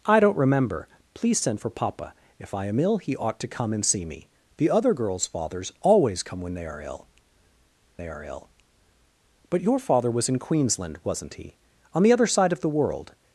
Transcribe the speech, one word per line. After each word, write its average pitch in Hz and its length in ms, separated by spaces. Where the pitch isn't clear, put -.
I 214 140
don't 208 180
remember. 131 500
Please 233 260
send 107 220
for 117 100
papa. - 440
If - 160
I 98 120
am 107 140
ill 196 180
he 135 180
ought 113 240
to 123 80
come 110 260
and 107 100
see 90 220
me. 73 220
The 156 120
other 220 240
girls' 101 320
fathers 90 460
always 156 420
come 92 180
when 90 120
they 85 120
are 76 160
ill 69 260
they 85 120
are 73 160
ill."" 67 260
But 180 140
your 247 160
father 123 320
was 117 180
in 131 100
Queensland, 107 640
wasn't 82 320
he, - 220
on 165 100
the 226 100
other 233 140
side 185 260
of - 80
the 160 80
world 113 460